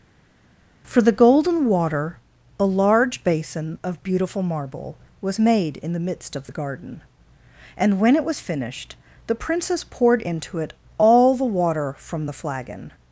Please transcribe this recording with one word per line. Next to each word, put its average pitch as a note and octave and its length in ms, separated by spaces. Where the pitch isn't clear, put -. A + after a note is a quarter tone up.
For - 160
the A3 100
Golden D4 540
Water E3 520
a G3 60
large G3+ 580
basin D#3+ 640
of F3+ 180
beautiful F#3 400
marble C#3+ 560
was G3 200
made A3 380
in E3 140
the F3 80
midst F3 380
of C3+ 100
the - 60
garden, D3 500
and G3 220
when A#3 160
it D#4 100
was D#4 140
finished C3 560
the A#3 80
princess E4 480
poured A#3+ 400
into E3 380
it D#3 120
all A#3+ 380
the B3 160
water D#3+ 460
from D#3 300
the C#3+ 60
flagon. C3 600